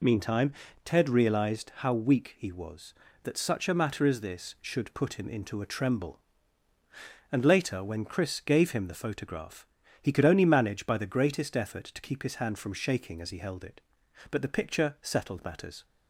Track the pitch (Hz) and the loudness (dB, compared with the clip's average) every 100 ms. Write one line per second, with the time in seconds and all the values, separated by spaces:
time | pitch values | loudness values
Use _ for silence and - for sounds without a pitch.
0 | 131 113 - 113 139 - - _ - 170 | 4 2 2 0 0 -2 -20 _ 0 2
1 | 147 120 113 107 104 110 - - 135 117 | 4 4 4 4 0 -4 -8 -4 -2 0
2 | 113 131 - _ 101 90 82 80 - _ | 4 4 2 _ -10 -8 -12 -12 -20 _
3 | - _ - - - 170 - 175 156 - | -20 _ -10 -6 -2 -2 0 0 0 2
4 | 143 123 101 87 - - - 135 107 - | 2 2 -4 -8 -12 -14 -6 -6 -6 -4
5 | 143 - 98 110 95 104 101 - 131 117 | -6 -4 -8 -8 -6 -8 -6 -2 0 0
6 | 87 - _ _ _ _ _ _ _ - | -4 -12 _ _ _ _ _ _ _ -20
7 | - - _ 135 135 190 - 95 98 110 | -20 -20 _ 2 4 4 2 -8 -6 -6
8 | 104 - 160 - - 147 170 113 92 - | -4 -2 -2 -4 2 4 4 0 -4 -6
9 | 113 104 101 82 80 - _ _ _ _ | -8 -8 -10 -10 -12 -18 _ _ _ _
10 | - - 147 190 180 147 110 101 - 110 | 0 6 6 8 8 6 4 -2 -2 -2
11 | 101 127 143 143 147 123 104 92 - - | 0 0 0 0 -4 -4 -4 -10 -12 -18
12 | - 139 127 - 117 104 101 92 - 127 | -10 -6 -6 -4 -6 -4 -8 -6 -2 -2
13 | - 85 85 87 98 92 - - _ _ | -4 -12 -10 -10 -10 -10 -14 -20 _ _
14 | _ - - 147 143 - - - 151 - | _ -20 -6 -4 -2 -4 -2 0 0 -2
15 | - 113 - 92 92 82 90 - _ _ | -4 -4 -4 -10 -10 -10 -14 -16 _ _